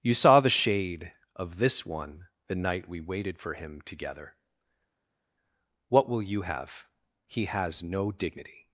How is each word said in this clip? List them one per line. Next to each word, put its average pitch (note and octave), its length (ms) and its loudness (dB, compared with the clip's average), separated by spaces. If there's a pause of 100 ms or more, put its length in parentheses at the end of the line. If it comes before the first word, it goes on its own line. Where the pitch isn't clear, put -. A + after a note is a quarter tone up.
You A#2+ 120 4
saw C#3 240 10
the C3+ 100 4
shade F2+ 640 0 (220)
of F2 240 -8
this B2+ 260 2
one D#2 400 -10 (220)
the G2 80 -4
night F#2 340 -4
we F2 100 -10
waited F#2 380 -8
for - 160 -10
him D2+ 300 -12
together. D2 540 -12 (1500)
What B2+ 220 6
will A#2 120 0
you G2+ 200 -2
have? D2 460 -8 (400)
He A2 180 -4
has F#2 380 -4
no G2 280 -2
dignity." - 640 -8